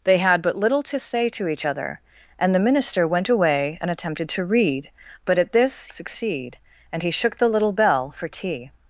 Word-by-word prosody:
They 190 0 +5
had 180 -1 +4
but 175 - -1
little 225 +8 +1
to 275 0 -3
say 235 -2 +1
to 205 -5 -5
each 155 -1 -3
other; 140 -1 -4 0.4
and 185 +1 +2
the - - +4
minister 245 -6 +2
went 175 +3 -1
away 155 -9 +2
and 170 - -3
attempted 165 -2 -5
to 185 - -2
read; 175 - +1 0.4
but 185 -1 +2
at 175 - +2
this 255 +3 +3
succeed, 140 - -3 0.4
and 165 - -5
he 175 - -1
shook 225 +7 0
the 240 - +3
little 215 -1 +1
bell 145 -10 +2
for 165 - -8
tea. 155 -8 -6
180 Hz, 200 wpm, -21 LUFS, 160-220 Hz, 0.4 s, They